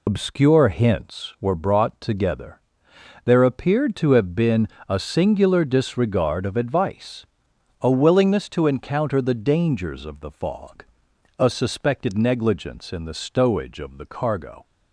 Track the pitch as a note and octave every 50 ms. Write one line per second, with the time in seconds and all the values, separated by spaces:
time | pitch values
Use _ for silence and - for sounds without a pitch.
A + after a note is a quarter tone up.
0 | _ G#2+ G2+ - - - _ - C#3 D3 D#3 D#3+ C#3+ A2+ F2+ - A#2 A#2 G2+ B1+
1 | - - - - - - - _ G#2+ G2 F#2 D#2+ D#2 G2 G2+ G#2 A2+ B2+ _ _
2 | - - A2 F#2 G2+ F2+ D#2+ - - - - _ _ _ _ _ _ _ _ -
3 | - - - - _ A#2+ B2 B2 B2+ B2+ B2 - - F3+ G3 A#3+ D4 C#4 G3 -
4 | E3 D3 C3 A#2+ G2+ F2+ E2+ G#2+ A#2 A#2 A2+ A2 A2 - - - - - G2 F#2+
5 | - - - E3 F3+ G#3 G#3+ F#3+ G3 F#3+ F#3 F3 E3 B2+ B2 C3 C3 - - B2
6 | B2 A2+ G2 F#2+ E2 D2+ D2+ F#2 F#2 G2 F#2+ A#2 A#2+ A#2 C3 F3 G3 C#3+ - -
7 | - - - - - _ _ _ _ _ _ _ _ _ _ _ - B2 C3 B2+
8 | C#3+ D#3+ F3+ G3 G3 F#3+ G3+ G3+ - - - F3+ D#3+ D3 C#3 A#2+ - - C#3+ D3
9 | D#3 C#3 C3 C3+ B2+ B2+ B2 A2+ G2+ C#3 D3 E3 F3 E3 C3+ F2+ F#2 E2 C#2 C2
10 | C#2+ D#2 D2 D2+ D2+ D2+ - _ - D#2 - - - - - - - _ _ _
11 | _ _ _ _ _ _ _ - C3 B2 - - C3 A2+ - - - D3+ C3 _
12 | - A#2+ F#2 G#2 A2+ B2 B2+ A#2+ A2 A2+ G2+ D#2 - C#2 B1+ - - - - E2+
13 | E2 D#2+ D2+ - - - _ B2+ B2+ B2 G#2+ E2 C2 B1 - - D2 C2+ C2+ C#2
14 | D2+ _ - - B2+ A#2 G#2+ F2 C#2 A#1 A#1 - _ _ _ _ _ _